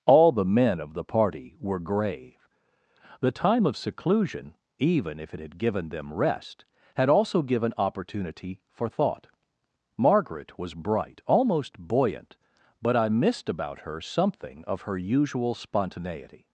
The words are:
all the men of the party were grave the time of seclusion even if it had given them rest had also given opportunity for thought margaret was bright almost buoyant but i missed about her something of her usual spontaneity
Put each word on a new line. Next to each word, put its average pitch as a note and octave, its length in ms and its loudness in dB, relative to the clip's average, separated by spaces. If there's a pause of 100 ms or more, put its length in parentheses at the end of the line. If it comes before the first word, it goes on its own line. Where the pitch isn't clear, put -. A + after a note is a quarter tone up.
all D#3 240 8
the G#2+ 140 0
men G#2 340 4
of D2+ 160 -8
the E2+ 80 -4
party - 560 0
were G2 200 -4
grave E2+ 680 -4 (720)
the B2+ 120 2
time G#3+ 360 2
of B2 100 0
seclusion C#3 760 -2 (240)
even A#2 400 0
if D#2 120 -10
it E2 80 -10
had D#2 200 -14
given G2 300 -2
them D2+ 220 -8
rest G#2 540 -4 (300)
had C3 120 2
also F3 360 2
given A#2 340 0
opportunity F#2+ 840 -4 (100)
for A2+ 180 -4
thought - 400 -2 (680)
margaret B2+ 600 0
was F2 160 -6
bright F2 520 -2
almost F#3 520 2
buoyant F#2 600 -2 (440)
but A#2+ 140 0
i A2+ 140 2
missed C3 400 0
about D#2 300 -6
her D#2 200 -10
something D#2+ 680 -4
of G2 180 -6
her G2 140 -4
usual A#2+ 560 -2
spontaneity F2 1000 -6